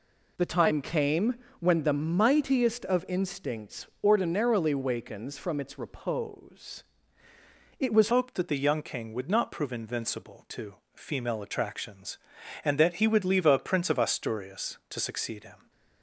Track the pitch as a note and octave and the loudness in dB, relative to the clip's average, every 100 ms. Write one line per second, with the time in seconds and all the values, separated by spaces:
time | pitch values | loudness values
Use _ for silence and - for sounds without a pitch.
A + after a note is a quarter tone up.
0 | _ _ _ - F3 F3 E3+ D3+ - E3 | _ _ _ -2 0 4 4 2 0 0
1 | C#3+ D#3+ A3 A3+ - - E3+ E3+ C#3+ C#3+ | 2 2 0 -2 -12 -2 2 4 2 0
2 | D#3 F3 A3+ D4+ C#4 C4 A#3+ - - F3+ | 0 2 4 4 2 2 2 0 0 0
3 | - F#3 F#3+ - C#3 A2+ G#2 - - _ | 0 -2 -2 -4 -6 -6 -8 -14 -16 _
4 | G3+ G#3 F3 F#3 A#3+ A3 D#3+ C#3 C3 A#2+ | 2 4 2 0 2 2 2 0 0 -2
5 | - G#2 B2 - F3+ D3 C3+ - A2+ - | -4 -8 -8 -6 -4 -4 -6 -8 -10 -8
6 | - C#3+ A2+ - - - - - _ _ | -4 -4 -4 -10 -20 -20 -18 -18 _ _
7 | _ _ - - - - _ _ B3+ A3 | _ _ -20 -20 -20 -20 _ _ 4 4
8 | G#3 B3 B3 - F3+ C#3 C#3 D#3 - B2+ | 6 2 0 -6 -2 0 2 0 -4 -8
9 | A2+ A2 C#3 G#3+ A3+ - C#3 A#2+ A2 A#2+ | -6 -6 0 0 -2 -4 -4 -4 -4 -4
10 | A2+ A2+ - G2 _ - G#2+ F#2+ _ - | -4 -8 -12 -20 _ -10 -10 -12 _ -20
11 | - C#3 A#2+ A2 G2+ - G#2+ - - G2 | -8 -4 -2 -4 -4 -4 -4 -6 -14 -12
12 | F#2+ - _ - - - D3+ C#3+ E3 - | -14 -14 _ -20 -16 -4 -2 4 2 4
13 | A3 G#3+ F3+ F#3+ E3 C3+ - F#3 F3 C3+ | 2 4 4 4 6 4 2 -2 0 0
14 | A2+ - C3 A2 G2 F#2+ - - _ - | 0 0 -2 -4 -6 -10 -10 -10 _ -8
15 | - - - G#2+ G2+ - _ _ _ _ | -6 -6 -8 -10 -12 -20 _ _ _ _